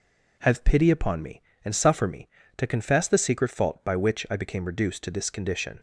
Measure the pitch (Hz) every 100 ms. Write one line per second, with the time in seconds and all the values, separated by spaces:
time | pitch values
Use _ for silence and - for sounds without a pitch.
0 | _ _ _ _ 135 120 - 147 165 160
1 | - 82 78 - _ _ 101 107 - 151
2 | 98 - - _ _ - 127 117 - 160
3 | - 127 - 123 123 - 92 - - 92
4 | 107 110 - 101 98 98 90 87 104 -
5 | - 92 - - 98 90 - -